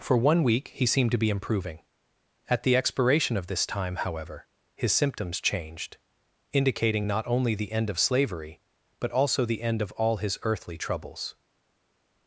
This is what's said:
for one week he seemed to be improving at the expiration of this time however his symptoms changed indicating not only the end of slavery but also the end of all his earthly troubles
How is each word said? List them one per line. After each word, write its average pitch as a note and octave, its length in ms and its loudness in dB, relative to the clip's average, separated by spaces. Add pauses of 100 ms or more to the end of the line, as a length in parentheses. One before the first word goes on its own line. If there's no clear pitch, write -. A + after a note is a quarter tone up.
for C3 160 2
one D3 240 4
week B2+ 320 2
he B2+ 140 0
seemed B2 240 2
to A#2 80 2
be A2 100 2
improving F#2+ 520 -2 (680)
at B2 140 2
the B2 120 4
expiration B2+ 640 2
of F2+ 80 -2
this F2+ 220 -2
time F#2 300 -2
however D#2+ 500 -6 (280)
his - 160 0
symptoms G#2+ 480 -2
changed - 580 -6 (560)
indicating A2+ 540 2
not G#2 220 0
only A#2+ 300 2
the G#2 160 -4
end A2 180 0
of F2+ 80 -4
slavery F#2+ 640 -2 (400)
but A#2+ 100 -2
also C3 340 0
the A2+ 160 -2
end A2+ 220 0
of G2 100 -2
all A2+ 260 0
his G2+ 240 -4
earthly G2 360 -4
troubles D2+ 560 -6 (920)